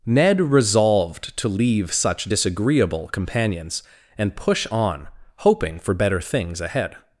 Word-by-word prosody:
Ned 155 +11 +4
resolved 110 - +3
to - - -1
leave 105 -2 0
such - - 0
disagreeable 100 - +1
companions, 95 -4 -3 0.4
and 100 -2 -2
push 200 -1 0
on, 110 -2 -2 0.3
hoping 205 - +2
for 100 +3 -2
better 95 -2 0
things 85 - -4
ahead. 85 - -4
105 Hz, 125 wpm, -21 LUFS, 90-125 Hz, 0.4 s, Ned